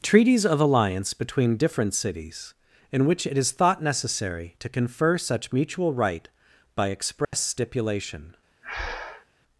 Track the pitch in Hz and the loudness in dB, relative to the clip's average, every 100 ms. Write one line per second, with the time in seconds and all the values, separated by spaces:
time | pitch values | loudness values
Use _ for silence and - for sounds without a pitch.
0 | - 208 233 247 196 151 151 127 101 95 | 8 6 8 4 4 4 4 4 4 0
1 | 98 - - - 120 113 160 - 104 - | -4 -6 -4 2 2 2 0 0 -2 -2
2 | 107 82 80 - - _ _ _ _ 135 | -4 -6 -12 -16 -18 _ _ _ _ 0
3 | 139 175 - 135 123 - 180 185 156 131 | 2 0 0 -2 -2 2 2 2 -2 -2
4 | 113 - 98 85 87 _ 117 131 120 - | -4 -4 -4 -6 -10 _ -8 -4 -4 0
5 | 156 175 - 117 - 127 151 - 175 123 | 0 0 -2 -4 -2 -2 -2 -2 -2 0
6 | 104 82 - _ _ _ _ - 98 98 | 0 -2 -12 _ _ _ _ -4 -2 -2
7 | - - 147 - - - 117 127 110 104 | -8 -6 -6 -4 -6 -4 -4 -2 -2 -4
8 | - 78 78 - _ _ - - - - | -8 -14 -18 -20 _ _ -12 -8 -8 -10
9 | - - _ _ _ | -14 -18 _ _ _